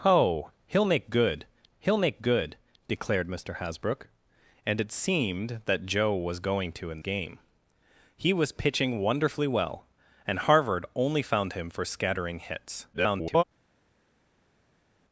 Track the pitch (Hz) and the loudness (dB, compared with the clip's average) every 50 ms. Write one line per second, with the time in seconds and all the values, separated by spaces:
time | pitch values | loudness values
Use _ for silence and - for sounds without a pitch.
0 | - 196 185 165 123 92 82 78 - - _ _ _ _ - 190 214 196 170 123 | 6 6 6 6 6 4 2 -2 -4 -8 _ _ _ _ 0 2 4 4 2 0
1 | - - 107 117 120 101 78 76 - - _ _ _ _ _ _ - 185 214 214 | 0 0 2 4 4 4 2 -2 -10 -18 _ _ _ _ _ _ 0 0 2 2
2 | 190 147 107 - 113 123 123 110 82 78 - _ _ _ _ - _ - - - | 2 0 0 -2 0 2 2 2 0 -4 -8 _ _ _ _ -20 _ -6 -4 -4
3 | - - 107 92 87 85 90 87 - - 90 - 92 85 82 - - 104 135 _ | -2 0 0 0 0 -2 -6 -8 -8 -10 -8 -6 -6 -6 -6 -4 -4 -4 -4 _
4 | - - _ _ _ _ _ _ _ _ _ _ _ 107 107 107 107 104 - - | -10 -20 _ _ _ _ _ _ _ _ _ _ _ -2 0 0 -2 -2 -4 -4
5 | - - 190 165 123 98 90 90 107 117 117 110 - - 98 85 92 95 98 101 | 0 0 2 2 2 0 0 -2 -4 -6 -8 -6 -2 -2 -2 0 0 -2 0 2
6 | 110 107 101 92 87 85 87 87 87 95 98 98 92 85 80 - 92 82 80 78 | 2 2 2 0 0 -2 -4 -2 -2 0 0 0 -2 -4 -6 -8 -8 -8 -8 -6
7 | 78 98 98 101 87 - - - _ _ _ _ _ _ _ _ _ _ _ _ | -6 -4 -4 -4 -6 -8 -12 -18 _ _ _ _ _ _ _ _ _ _ _ _
8 | _ _ _ _ - 170 196 175 151 - - - - 147 - - 135 127 120 104 | _ _ _ _ 0 0 2 2 0 0 -2 0 -2 0 2 2 0 0 0 0
9 | 98 104 123 147 156 156 - - 147 139 123 104 90 80 - - _ _ _ _ | 0 0 2 2 0 -2 0 -2 -2 0 0 0 0 -2 -4 -12 _ _ _ _
10 | _ _ _ _ _ - 98 87 - - 151 160 143 113 95 90 85 - _ 123 | _ _ _ _ _ -4 -4 0 4 6 6 6 6 2 -2 -2 -4 -6 _ -2
11 | 127 143 156 151 127 - 117 107 98 95 - 95 82 82 - - 90 - - - | 0 0 0 -2 0 0 0 0 0 -2 -4 -6 -8 -6 -6 -6 -6 -6 -4 -2
12 | 107 95 95 92 87 87 85 82 - - 85 - _ - - - - _ _ - | -2 -2 -2 -2 -4 -4 -6 -8 -8 -8 -10 -10 _ -12 -12 -12 -12 _ _ -2
13 | - 107 101 92 80 - - 165 175 _ _ _ _ _ _ _ _ _ _ _ | 0 0 0 -2 -4 2 2 2 2 _ _ _ _ _ _ _ _ _ _ _
14 | _ _ _ _ _ _ _ _ _ _ _ _ _ _ _ _ _ _ _ _ | _ _ _ _ _ _ _ _ _ _ _ _ _ _ _ _ _ _ _ _
15 | _ _ | _ _